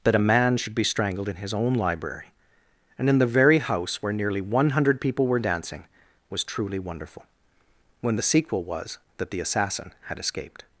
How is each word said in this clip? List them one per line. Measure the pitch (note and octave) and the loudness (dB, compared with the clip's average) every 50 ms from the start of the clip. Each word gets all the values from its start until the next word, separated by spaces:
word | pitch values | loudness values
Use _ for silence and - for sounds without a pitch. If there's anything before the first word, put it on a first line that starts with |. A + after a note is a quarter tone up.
| _ | _
That | A#2 G#2 | 4 4
a | G#2+ G#2 G#2 | 4 4 4
man | A2 A#2+ B2 B2 B2 | 4 4 4 2 2
should | A#2 - A2 A2 | 0 -2 -4 -2
be | A#2 G#2 | -2 -2
strangled | - - - G#2+ G2 F#2 F#2+ G2+ G2+ | 0 0 0 -2 -2 -2 -4 -4 -6
in | F#2 | -6
his | E2+ G#2 G2 G#2+ | -6 -8 -6 -2
own | G#2 A#2 B2 B2+ | -2 0 0 2
library, | A#2 G2 F2 E2+ E2 E2 D2+ - D2+ - - _ _ _ _ _ _ _ _ _ _ _ _ _ | 2 2 0 0 -2 -6 -8 -8 -10 -14 -20 _ _ _ _ _ _ _ _ _ _ _ _ _
and | - B2+ | -2 2
in | C3+ C#3 C3 | 4 4 4
the | C3 | 4
very | A#2+ A#2 C3 C3 D3 D#3+ D#3 | 4 6 6 8 8 6 6
house | - - A2+ F2 F2+ - - | 2 0 -2 -2 -2 -4 -6
where | - - G#2 G#2 | -4 -4 -2 -2
nearly | G#2 G#2 G#2 G2 G2 | 0 -2 -2 -2 -2
one | F#2 G2+ A2 B2+ C#3+ D#3 | -2 0 2 2 2 4
hundred | C3 D3+ C#3+ C#3 C3+ C3 | 2 2 2 2 0 0
people | - C3+ A#2+ - C3+ | -2 -2 0 0 0
were | B2 B2 A#2+ | 2 2 0
dancing, | A2 G2+ F2 E2+ E2 - D#2 D#2+ - _ _ _ _ _ _ _ _ | 0 0 -2 -2 -4 -10 -12 -14 -14 _ _ _ _ _ _ _ _
was | _ - - - | _ -8 -6 -6
truly | - - - G#2+ G2 G2 F#2+ | -6 -4 -6 -4 -4 -4 -6
wonderful, | F#2 F2+ F2 D#2 D#2+ - - - - _ _ _ _ _ _ _ _ _ _ _ _ _ _ _ | -6 -8 -10 -10 -12 -14 -14 -20 -20 _ _ _ _ _ _ _ _ _ _ _ _ _ _ _
when | - B2 A2+ | -2 0 0
the | G2+ - | 0 0
sequel | - - D3+ - - A2+ F#2+ E2+ | 2 2 0 0 0 -4 -4 -2
was | F2 E2+ E2 - - - - _ _ _ - | -4 -6 -8 -8 -10 -14 -18 _ _ _ -8
that | F#2+ - | -6 -4
the | - F2+ | -4 -6
assassin | E2 - - A2 G2+ F#2+ - - - - - _ - | -4 -2 0 0 0 0 -2 -8 -10 -12 -20 _ -12
had | - - | -12 -10
escaped. | - - - - - - D2+ _ - - _ _ _ | -6 -8 -8 -6 -8 -12 -12 _ -20 -20 _ _ _